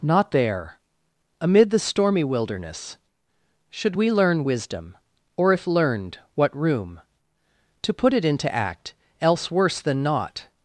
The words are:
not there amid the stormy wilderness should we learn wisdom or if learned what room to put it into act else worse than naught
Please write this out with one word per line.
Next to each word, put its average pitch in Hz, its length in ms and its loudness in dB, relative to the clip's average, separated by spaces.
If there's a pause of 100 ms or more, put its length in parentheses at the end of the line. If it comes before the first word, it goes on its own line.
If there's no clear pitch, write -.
not 170 300 2
there 104 480 -2 (600)
amid 196 300 6
the 220 80 2
stormy 196 440 0
wilderness 104 720 -6 (760)
should 190 280 -4
we 220 160 0
learn 175 340 2
wisdom 104 540 -4 (400)
or 190 160 4
if 180 120 -4
learned 127 520 0 (160)
what 147 220 2
room 113 440 -2 (800)
to - 120 -4
put 254 180 2
it 214 140 0
into 147 280 0
act 98 400 -6 (280)
else 165 280 0
worse 180 300 0
than 135 240 -2
naught 143 440 -4 (160)